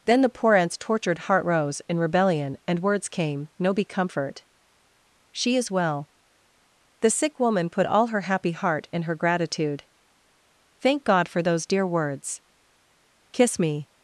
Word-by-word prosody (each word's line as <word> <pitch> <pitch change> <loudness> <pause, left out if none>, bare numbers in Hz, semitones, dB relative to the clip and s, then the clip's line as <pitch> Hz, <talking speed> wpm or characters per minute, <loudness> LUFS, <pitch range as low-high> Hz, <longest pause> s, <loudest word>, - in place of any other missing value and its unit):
Then 235 +4 +6
the 260 - +5
poor 225 -2 +4
aunt's 175 -3 +3
tortured 215 -7 -1
heart 190 +3 +2
rose 155 -5 0
in 175 -1 -2
rebellion, 165 -5 +1
and 175 -1 0
words 200 +1 0
came: 150 -4 -4
"No 185 +2 +2
be 205 -1 0
comfort; 180 -7 -4 0.9
she 245 0 0
is 250 -4 0
well." 160 -6 -2 0.9
The 225 0 +5
sick 305 +5 0
woman 215 -9 +1
put 185 0 0
all 220 +4 +3
her 210 -3 -2
happy 190 -1 -1
heart 165 -3 -2
in 170 - -2
her 170 0 -3
gratitude: 165 -3 -1 1.0
"Thank 275 +2 +2
God 185 -7 +4
for 175 - -2
those 170 -2 0
dear 195 0 +1
words! 155 -6 -3 0.9
Kiss 245 -5 +3
me. 150 -4 -2
180 Hz, 160 wpm, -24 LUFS, 165-205 Hz, 1.0 s, Then